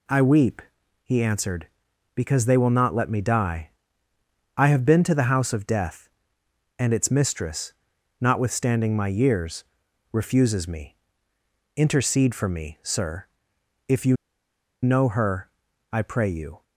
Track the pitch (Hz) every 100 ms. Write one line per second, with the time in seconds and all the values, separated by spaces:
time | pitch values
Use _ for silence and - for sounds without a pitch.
0 | - 139 131 151 120 - - _ _ _
1 | _ 123 113 104 101 87 - _ _ _
2 | _ - 123 135 117 127 123 120 123 98
3 | 107 107 98 117 95 82 80 _ _ _
4 | _ _ _ _ _ - 143 143 123 165
5 | 180 147 123 131 127 110 101 110 85 -
6 | _ _ _ _ _ _ _ - 120 113
7 | - 135 135 - 82 - - _ _ _
8 | _ _ 123 110 123 - 123 117 110 107
9 | 98 98 135 101 82 - _ _ _ _
10 | _ 113 - 127 127 104 82 80 73 _
11 | _ _ _ _ _ _ _ - 151 147
12 | - 135 131 - 98 85 78 - - -
13 | 85 85 - _ _ _ _ _ - 135
14 | 127 127 _ _ _ _ _ _ 123 131
15 | 131 113 104 92 - _ _ _ _ 113
16 | 107 127 104 82 73 80 _